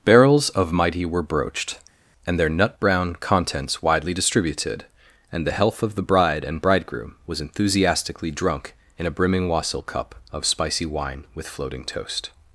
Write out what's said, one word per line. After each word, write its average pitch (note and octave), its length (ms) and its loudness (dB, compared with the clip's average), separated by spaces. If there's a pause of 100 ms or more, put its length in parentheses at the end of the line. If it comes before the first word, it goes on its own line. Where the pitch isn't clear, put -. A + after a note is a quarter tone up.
Barrels C3+ 460 8
of F#2 220 0
mighty F2 340 2
were E2+ 160 -2
broached, - 560 -4 (480)
and F2+ 120 0
their D#2+ 120 2
nut E2+ 320 0
brown F2+ 340 0
contents - 680 -2
widely D#2+ 320 2
distributed, - 720 -2 (480)
and E2 160 -2
the - 60 -2
health - 280 0
of G#2+ 140 -4
the G2 60 -4
bride E2+ 420 2
and D2+ 180 -6
bridegroom E2 540 0 (100)
was D#2+ 140 -6
enthusiastically F2 960 0
drunk D#2 420 -4 (240)
in E2+ 80 -6
a E2 60 -2
brimming F2+ 360 0
wassail E2 360 -2
cup - 320 -8 (160)
of D2 120 -8
spicy D#2+ 420 -4
wine D2 400 -6 (100)
with - 100 -10
floating C2 380 -10
toast. - 460 -10 (240)